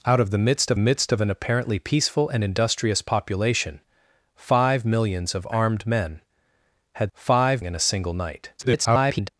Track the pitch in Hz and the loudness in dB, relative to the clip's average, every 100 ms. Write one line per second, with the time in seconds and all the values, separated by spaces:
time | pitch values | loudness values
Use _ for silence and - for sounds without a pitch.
0 | - 123 101 101 110 143 - 107 110 135 | 4 2 2 2 2 0 0 2 2 2
1 | - 110 104 95 - 120 120 101 - 147 | 0 0 0 -2 -2 -2 -2 -4 0 -2
2 | - - 147 123 101 95 113 - 113 98 | 0 0 0 0 0 0 0 0 0 -2
3 | - 110 - 95 113 117 - 76 _ _ | 0 -4 -2 -2 0 0 -4 -10 _ _
4 | _ _ _ _ - 123 127 131 113 113 | _ _ _ _ 0 2 4 2 0 0
5 | 110 92 87 95 87 113 113 107 107 117 | 0 -2 -4 -6 -4 0 0 0 -2 -2
6 | 82 78 _ _ _ _ _ _ _ - | -2 -8 _ _ _ _ _ _ _ -6
7 | 104 _ - 123 127 135 90 87 - 101 | -6 _ 0 2 4 0 -4 -4 -2 -2
8 | 90 87 85 71 - - 127 117 - 120 | -4 -4 -6 -10 -18 -6 -2 0 2 4
9 | 135 - 101 | 2 -2 -6